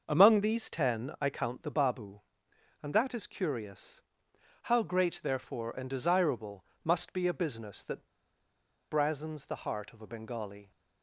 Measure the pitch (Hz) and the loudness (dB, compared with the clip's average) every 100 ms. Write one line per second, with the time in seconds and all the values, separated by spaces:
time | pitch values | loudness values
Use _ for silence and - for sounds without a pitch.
0 | - 147 208 214 214 226 - - 135 113 | 0 8 8 8 2 -2 -4 0 0 0
1 | 127 - 143 - 123 123 151 131 135 123 | -6 -2 -4 0 -4 -2 -4 0 0 0
2 | 101 101 _ _ _ _ _ _ 147 175 | -10 -12 _ _ _ _ _ _ 0 0
3 | 262 233 - - 170 123 104 98 - - | 0 -6 -8 -4 -2 -2 -6 -12 -16 -18
4 | _ _ _ _ _ _ - 240 170 180 | _ _ _ _ _ _ 0 0 2 2
5 | 180 - 143 131 - 123 113 127 127 131 | 2 0 -2 -2 -4 -4 -4 -6 -4 -2
6 | 147 185 170 120 104 101 _ _ 156 175 | 2 4 4 0 -4 -10 _ _ 0 0
7 | - 185 180 151 165 113 107 - - 139 | 0 0 0 0 -4 -4 -10 -10 -8 -10
8 | _ _ _ _ _ _ _ _ _ 151 | _ _ _ _ _ _ _ _ _ 0
9 | 147 143 156 151 - 135 151 107 104 110 | 2 0 -6 -8 -8 -6 -4 -6 -6 -14
10 | 107 113 110 117 104 101 101 _ _ _ | -10 -8 -6 -6 -6 -10 -18 _ _ _